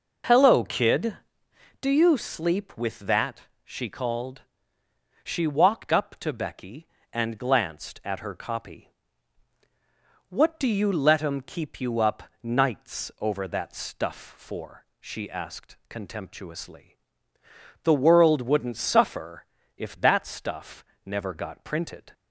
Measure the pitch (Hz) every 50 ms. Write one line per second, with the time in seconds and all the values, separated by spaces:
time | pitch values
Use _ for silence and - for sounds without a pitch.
0 | _ _ _ _ - - 240 254 285 262 175 123 107 - - - 120 110 123 156
1 | 190 233 - - _ _ _ _ _ _ _ _ - - _ _ - 269 277 294
2 | 330 359 311 233 - - - - 160 170 175 202 202 _ - - 117 113 - -
3 | 104 98 107 107 123 135 - - - _ _ _ _ - - - 127 104 - -
4 | 131 120 117 117 123 131 131 - _ _ _ _ _ _ _ _ _ _ _ _
5 | _ _ _ _ _ - - - 170 151 143 147 170 196 220 - - - 160 175
6 | - _ - _ - 165 131 104 104 92 - - - 92 113 151 - _ _ _
7 | _ _ - 117 117 113 113 104 123 127 135 120 98 80 80 - - - - -
8 | _ 98 98 - - 107 92 _ - - 117 117 - - 82 - _ _ _ _
9 | _ _ _ _ _ _ _ _ _ _ _ _ _ _ _ _ _ _ _ _
10 | _ _ _ _ _ _ 180 196 302 330 - _ - 247 214 196 208 202 190 156
11 | 135 147 156 151 151 147 139 139 131 - - 175 156 - - - 131 123 117 113
12 | 110 110 107 - - - _ _ - 117 117 131 135 131 104 _ _ - - -
13 | - - _ _ 107 107 101 98 95 90 98 95 87 - - - - - - _
14 | - 82 - - - - - _ - - 104 87 80 76 73 - _ _ _ _
15 | - - - 113 107 - 87 92 85 80 - - _ _ - _ _ _ - 113
16 | 104 87 - 110 98 90 - - 101 85 82 - - - 82 76 87 90 _ _
17 | _ _ _ _ _ _ _ _ _ _ - - - - _ _ _ 165 156 135
18 | 127 160 170 170 170 160 156 139 120 120 147 143 110 123 113 - - - - -
19 | 233 - - - 80 82 85 - _ _ _ _ _ _ _ _ 110 104 - 90
20 | 95 131 185 202 - - - - _ - 80 78 - - - - _ _ _ _
21 | _ 95 101 101 92 95 82 80 90 78 - _ _ - - 160 175 - - 80
22 | _ - - _ _ _